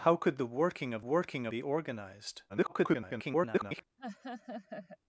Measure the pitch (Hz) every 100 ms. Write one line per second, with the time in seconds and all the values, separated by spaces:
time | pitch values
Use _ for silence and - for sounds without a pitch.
0 | 165 170 180 135 120 120 175 - 135 113
1 | 117 160 180 143 117 117 139 151 151 113
2 | 98 101 - - _ 104 - - 175 143
3 | 92 117 147 143 180 - 101 92 _ _
4 | 254 196 262 233 - 226 - 208 185 -